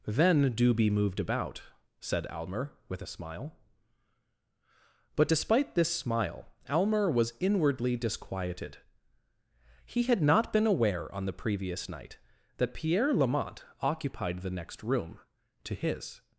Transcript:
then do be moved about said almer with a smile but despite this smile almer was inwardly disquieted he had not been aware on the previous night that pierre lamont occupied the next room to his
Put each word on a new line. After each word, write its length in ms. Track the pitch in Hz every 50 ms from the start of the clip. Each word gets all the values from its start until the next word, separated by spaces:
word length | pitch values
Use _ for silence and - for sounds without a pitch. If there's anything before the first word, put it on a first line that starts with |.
| _
then 480 | - 104 127 165 185 175 147 139 131 113
do 200 | 113 120 123 120
be 160 | 110 110 107
moved 300 | 104 104 104 101 92 -
about 420 | 87 82 117 127 92 - - - - - _ _ _ _ _ _
said 260 | - - - 87 85
almer 460 | - 82 82 82 92 92 110 139 143 - _ _ _
with 120 | 92 90
a 60 | 95
smile 460 | - - - 85 80 82 87 123 156 - _ _ _ _ _ _ _ _ _ _ _ _ _ _ _ _ _ _ _ _ _ _ _ _ _ _ _ _ _ _ _ _
but 140 | - 151
despite 480 | 147 165 - - - 190 185 190 - -
this 180 | 170 165 - -
smile 520 | - - 120 117 117 104 82 - - - - - _ _
almer 420 | - 135 160 196 214 214 214 208 185
was 240 | 131 120 117 117 - _
inwardly 560 | - 196 208 190 156 143 135 120 120 123 123
disquieted 840 | 120 - 110 - - - - - 95 92 90 87 - - 76 - - _ _ _ _ _ _ _ _ _ _ _ _ _ _ _ _ _ - - - -
he 180 | - - 240 240
had 180 | 240 247 202
not 300 | 151 147 156 208 233 -
been 160 | - 214 220
aware 440 | 220 196 131 117 104 90 85 80 - -
on 120 | 101 95
the 80 | 95 90
previous 560 | - - 117 104 92 95 90 87 - - -
night 280 | 85 73 - - - - _ _ _ _ _ _ _
that 160 | - 131 - -
pierre 380 | - - 160 165 196 254 302
lamont 520 | 285 175 139 120 135 143 113 - - - - - - _
occupied 580 | - 135 160 - - 131 - - 104 90 90 90
the 120 | 90 92
next 320 | 92 90 80 - - - -
room 360 | 110 135 117 85 82 82 - - _ _ _ _ _ _ _ _
to 100 | - 95
his 480 | - - 165 98 65 - - - - _ _ _